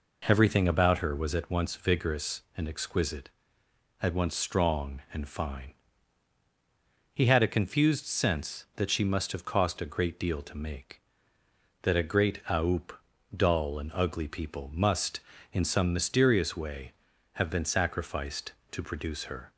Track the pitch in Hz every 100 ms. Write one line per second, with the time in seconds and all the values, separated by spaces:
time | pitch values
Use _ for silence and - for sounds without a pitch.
0 | _ _ - 107 107 104 90 82 90 87
1 | 78 71 76 82 - 87 85 - - 87
2 | 82 76 - - _ - 78 76 - 95
3 | 85 73 - _ _ _ _ _ _ _
4 | 95 87 87 - - 95 85 76 71 67
5 | - 78 73 - 76 67 69 _ _ _
6 | _ _ _ _ _ _ _ _ _ _
7 | _ - 123 127 110 113 95 147 151 147
8 | - - 117 78 - - - - 98 -
9 | 98 98 - 90 - 101 90 - 78 -
10 | 87 - 87 73 73 76 78 71 - -
11 | _ _ _ _ _ _ _ _ - 87
12 | 80 101 104 95 - 85 85 90 - -
13 | _ _ _ 90 92 82 76 73 76 90
14 | 90 82 78 - 78 71 69 78 101 90
15 | - - - - - 98 82 104 90 87
16 | - 127 131 107 82 90 78 69 65 _
17 | _ _ _ - 85 90 80 - 85 -
18 | 78 73 71 - - - _ - 87 76
19 | 82 76 - 64 -